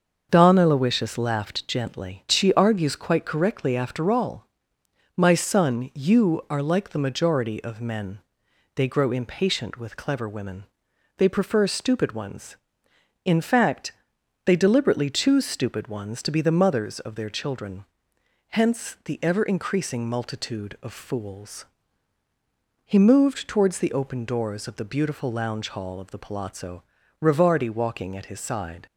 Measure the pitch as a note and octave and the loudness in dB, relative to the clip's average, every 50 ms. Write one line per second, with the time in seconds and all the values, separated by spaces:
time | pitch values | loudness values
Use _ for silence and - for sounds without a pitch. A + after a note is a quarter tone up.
0 | _ _ _ _ _ _ - E3+ F3 F3+ F#3 F#3 F3 D#3+ D3 C3 C3 B2 - - | _ _ _ _ _ _ 6 8 8 10 8 8 6 4 4 4 2 0 0 -2
1 | A#2+ A2 - B2 A#2+ A#2+ A2+ G#2+ G2+ - - - - - - B2+ A#2 - - - | -4 -4 -4 -2 -2 0 0 -2 -4 -6 -10 -10 -8 -6 -4 -4 -4 -4 -8 -10
2 | F#2+ F#2 F#2 - _ - - - - F#3+ - - F#3+ G#3+ A3+ F#3 D#3+ C#3 - - | -10 -10 -12 -14 _ -2 0 2 4 4 6 6 4 4 4 2 0 -2 -2 -6
3 | - - E3+ D#3+ - - - D3+ E3+ G#3+ - - - C#3 B2 B2 B2+ - - - | -2 -2 -2 0 0 -4 -2 0 -2 -2 -2 -2 -2 -2 -2 -2 -4 -6 -4 -4
4 | D#3+ F#3 A3+ B3 G#3 C3+ - G#2 _ _ _ _ _ _ _ _ _ _ _ _ | -2 0 0 0 -2 -4 -6 -12 _ _ _ _ _ _ _ _ _ _ _ _
5 | _ _ _ - F3+ F3 F3 E3 - - - G#3 F3 C#3 A#2+ A#2 B2+ C3+ _ D3 | _ _ _ 4 4 6 6 4 2 2 2 4 4 4 0 -2 -4 -8 _ -4
6 | C3 E3 A3 B3 A3+ F3 D#3+ - - _ C#3+ C#3+ C#3+ D3+ E3+ F#3 F#3 - - D#3 | 2 4 6 6 6 4 2 0 -4 _ -4 -2 0 0 0 0 -2 -2 -4 -2
7 | C#3 C3 A#2 - E3+ E3+ D#3+ C3+ A#2 A2+ G#2+ - - A#2 A2 G#2+ A#2+ A#2 A2+ G#2+ | -2 -2 0 0 0 2 2 2 0 -2 -4 -6 -8 -10 -10 -6 -6 -6 -4 -6
8 | G2+ F#2+ F#2+ G2+ _ _ _ _ _ _ _ _ _ _ _ - C3+ B2+ - C#3+ | -6 -8 -10 -14 _ _ _ _ _ _ _ _ _ _ _ -2 -2 0 2 0
9 | C#3 A#2+ A#2+ B2+ A#2+ - - - F#3+ F#3+ - - A#2+ G2 - A#2 A#2 A2 - - | 2 2 0 -2 -4 -6 -4 -2 -2 -2 0 -4 -6 -10 -10 -12 -12 -12 -12 -10
10 | - - C#3+ A#2+ A#2 G#2+ G#2 G#2+ G2+ G2 F#2 G2 G#2 _ _ _ _ _ _ _ | -6 -6 -4 -4 -6 -8 -8 -8 -10 -10 -12 -12 -16 _ _ _ _ _ _ _
11 | _ _ _ - F#3+ F#3 - G3+ F#3 - - G#3+ G#3 F#3 - - - - B3+ - | _ _ _ 2 2 2 2 0 -2 0 2 2 2 2 -2 -2 0 0 0 0
12 | - - A2+ A2 G#2 G2 G2 F#2 - - - _ _ _ _ _ _ _ _ _ | 0 -4 -4 -10 -10 -10 -12 -14 -16 -18 -20 _ _ _ _ _ _ _ _ _
13 | _ _ _ _ _ F#3+ E3 E3 D#3+ - - B3 A3 D#3 C3 - - - _ _ | _ _ _ _ _ 2 2 2 2 2 4 4 4 4 0 -4 -10 -16 _ _
14 | _ _ _ _ _ _ _ _ _ - F3+ D#3+ F#3+ G3 A3 C#4+ C4+ - - C#3+ | _ _ _ _ _ _ _ _ _ 2 4 4 4 4 4 4 4 2 2 2
15 | C#3+ C#3+ - - - C4+ C#4 C#4 B3 - - - C3+ A2+ - G#2+ - - G#2 G#2 | 0 -2 -2 0 2 4 4 4 2 -2 -4 -2 -2 -2 -2 -4 -8 -8 -10 -10
16 | G2+ G#2 A2+ - - - D3 D#3+ C#3+ E3 E3 E3+ F#3+ G3 D3 A#2 G#2+ G#2+ - - | -8 -8 -10 -4 -4 -2 -2 0 2 2 4 4 4 4 2 0 -4 -4 -10 -12
17 | - A#2 G#2+ A2+ G#2+ G#2+ - - - D3 C3+ - G#2 G2+ F#2+ F#2+ G2+ _ _ _ | -12 -10 -8 -8 -8 -6 -8 -6 -6 -6 -8 -6 -8 -10 -10 -12 -16 _ _ _
18 | _ _ _ _ _ _ _ _ _ _ - G#3+ A3+ A#3 A#3 - - - - _ | _ _ _ _ _ _ _ _ _ _ 0 2 2 2 2 -2 -8 -14 -14 _
19 | _ - D3 - - E3 F3 G#3 A3 - G3 E3+ - - - F#3+ D#3 - - A#2+ | _ -8 -6 -2 0 0 2 2 0 0 -2 -2 -2 -2 -2 -2 -2 -2 -4 -4
20 | A#2 A#2 A#2 B2 A#2+ - - - - - A#2+ G#2+ G#2 G#2 - _ - A2+ - - | -4 -2 -4 -4 -4 -6 -10 -10 -8 -8 -8 -8 -8 -10 -12 _ -14 -14 -14 -14
21 | - - C3+ B2 G#2 G2+ F#2+ G2 G#2 - - - - _ _ _ _ _ _ _ | -8 -6 -6 -6 -6 -8 -14 -14 -16 -16 -18 -18 -18 _ _ _ _ _ _ _
22 | _ _ _ _ _ _ _ _ _ _ _ _ _ _ _ _ _ _ - G3+ | _ _ _ _ _ _ _ _ _ _ _ _ _ _ _ _ _ _ 4 6
23 | G3 A3 C4 C#4 C#4 C#4 C4 - - - - G#3+ G3 F#3+ F3+ - - - - C#3 | 8 8 8 6 6 2 0 -4 -12 -2 2 2 2 2 2 -2 -4 -2 -2 -4
24 | C3+ - - B2 A#2 - B2 A#2+ A2+ G#2+ G2+ G#2 - - G#2 - A2+ G2+ - C#3 | -4 -4 -6 -8 -4 -4 -2 -2 -2 -2 -4 -6 -10 -12 -10 -10 -10 -6 -2 -2
25 | D3+ D3+ D3 - - B2+ A2 A#2 A2+ A2+ A2 G#2+ G#2 - - G#2+ F#2+ F#2 F#2 F#2+ | -2 -2 -4 -6 -6 -4 -4 -2 -4 -4 -4 -6 -8 -8 -8 -8 -8 -8 -8 -10
26 | F#2 - - F#2 - - G#2 G2+ G2 F#2 - - - F2+ F2+ F2 _ _ _ _ | -12 -12 -14 -16 -10 -8 -6 -6 -6 -8 -10 -10 -12 -12 -12 -14 _ _ _ _
27 | _ _ _ _ D3+ D#3 D3 C#3+ F3+ F3 E3 D3+ C3 A2+ G#2 A2+ A#2 A#2 - - | _ _ _ _ 0 0 4 4 4 4 4 2 0 -2 -2 -2 -2 -2 -4 -6
28 | F#2 F#2 F#2+ G2 F#2+ - G2+ - - - B2 G#2+ F#2 E2 E2 F2 - _ _ | -10 -8 -8 -10 -10 -12 -12 -12 -8 -8 -6 -6 -6 -8 -12 -16 -18 _ _